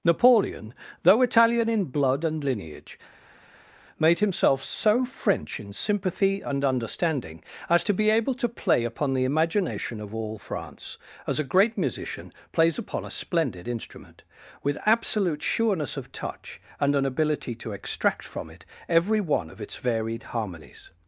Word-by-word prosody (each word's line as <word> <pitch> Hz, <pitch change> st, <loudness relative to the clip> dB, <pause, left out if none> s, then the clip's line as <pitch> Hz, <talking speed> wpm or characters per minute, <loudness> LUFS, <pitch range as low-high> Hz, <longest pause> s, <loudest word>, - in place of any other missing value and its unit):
Napoleon, 185 Hz, -, +4 dB, 0.3 s
though 220 Hz, +6 st, +7 dB
Italian 230 Hz, -1 st, +5 dB
in 220 Hz, -4 st, +1 dB
blood 140 Hz, +2 st, +1 dB
and 155 Hz, -2 st, -1 dB
lineage, 105 Hz, -, -5 dB, 1.0 s
made 165 Hz, +2 st, +5 dB
himself 185 Hz, -9 st, +2 dB
so 225 Hz, +4 st, +2 dB
French 240 Hz, -5 st, -1 dB
in 100 Hz, -1 st, -9 dB
sympathy 195 Hz, -, 0 dB
and 140 Hz, 0 st, -2 dB
understanding 125 Hz, -, -1 dB, 0.3 s
as 170 Hz, +1 st, +4 dB
to 205 Hz, -, +1 dB
be 215 Hz, +3 st, +2 dB
able 225 Hz, +4 st, +2 dB
to 240 Hz, -1 st, 0 dB
play 215 Hz, -, +1 dB
upon 135 Hz, +4 st, -1 dB
the 130 Hz, -1 st, +1 dB
imagination 160 Hz, -, 0 dB
of 105 Hz, +1 st, -8 dB
all 110 Hz, -1 st, -4 dB
France -, -, -8 dB, 0.3 s
as -, -, 0 dB
a 155 Hz, -4 st, -2 dB
great 210 Hz, +5 st, +4 dB
musician 140 Hz, -, -4 dB, 0.2 s
plays 165 Hz, +5 st, +3 dB
upon 230 Hz, -, -4 dB
a -, -, -8 dB
splendid 130 Hz, -, -2 dB
instrument, 120 Hz, -2 st, -7 dB, 0.4 s
with 145 Hz, +1 st, 0 dB
absolute 210 Hz, -7 st, +2 dB
sureness 195 Hz, -, 0 dB
of -, -, -7 dB
touch -, -, -8 dB, 0.2 s
and 140 Hz, 0 st, +2 dB
an 140 Hz, -1 st, +2 dB
ability 140 Hz, -2 st, -1 dB
to 110 Hz, -1 st, -7 dB
extract 100 Hz, -, -1 dB
from -, -, -7 dB
it -, -, -16 dB, 0.2 s
every 175 Hz, +6 st, +3 dB
one 150 Hz, -, 0 dB
of -, -, -15 dB
its 105 Hz, -, -6 dB
varied 115 Hz, -1 st, -3 dB
harmonies. 100 Hz, -9 st, -6 dB
155 Hz, 155 wpm, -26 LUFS, -, 1.0 s, though